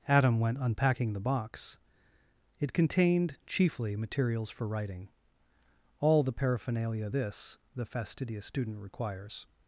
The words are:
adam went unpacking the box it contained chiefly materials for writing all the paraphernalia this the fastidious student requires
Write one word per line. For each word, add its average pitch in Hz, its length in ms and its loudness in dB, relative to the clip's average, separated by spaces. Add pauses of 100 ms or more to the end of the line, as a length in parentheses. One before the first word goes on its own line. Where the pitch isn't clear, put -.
adam 131 320 6
went 113 200 2
unpacking 123 540 0
the 98 60 -4
box 113 580 -4 (800)
it 143 140 -2
contained 175 640 4 (100)
chiefly 120 500 0
materials 113 540 -2
for - 180 -6
writing 101 420 -6 (920)
all 156 240 6
the 127 100 0
paraphernalia 113 760 0
this 107 520 -4 (160)
the 123 100 -4
fastidious 113 600 -6
student 113 320 -4
requires 101 680 -8 (200)